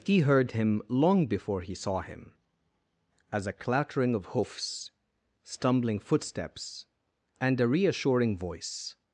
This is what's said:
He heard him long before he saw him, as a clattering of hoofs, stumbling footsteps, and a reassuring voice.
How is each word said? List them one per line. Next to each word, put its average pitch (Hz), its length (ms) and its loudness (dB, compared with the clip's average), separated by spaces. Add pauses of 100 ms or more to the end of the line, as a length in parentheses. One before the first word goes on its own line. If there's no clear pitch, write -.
He 196 160 4
heard 135 300 4
him 107 360 2
long 156 400 4
before 101 340 -2
he 90 140 -8
saw 95 260 -2
him, 80 320 -16 (960)
as 104 140 -2
a 98 80 -6
clattering 127 640 0
of 95 120 -4
hoofs, - 680 -6 (520)
stumbling 120 560 0
footsteps, - 840 -6 (540)
and 127 200 2
a 120 80 4
reassuring 127 680 2
voice. - 580 -10 (180)